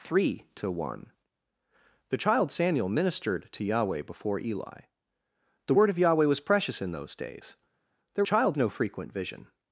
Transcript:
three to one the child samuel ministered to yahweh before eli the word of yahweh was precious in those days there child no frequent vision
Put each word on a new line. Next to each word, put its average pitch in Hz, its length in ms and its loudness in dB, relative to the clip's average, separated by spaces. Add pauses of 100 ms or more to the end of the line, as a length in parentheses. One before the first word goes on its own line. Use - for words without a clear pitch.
three 156 540 0
to 98 160 -4
one 76 400 -6 (960)
the 131 80 -2
child 214 340 2
samuel 156 380 0
ministered 113 600 -2
to - 120 -8
yahweh 98 380 0
before - 380 -4
eli - 420 -6 (880)
the 139 80 4
word 208 180 6
of 175 80 -4
yahweh 165 280 6
was 143 140 2
precious 202 400 0
in 92 120 -4
those 71 240 -8
days - 400 -12 (580)
there 202 100 0
child 208 340 2
no 123 120 2
frequent 98 420 -4
vision 90 380 -8 (220)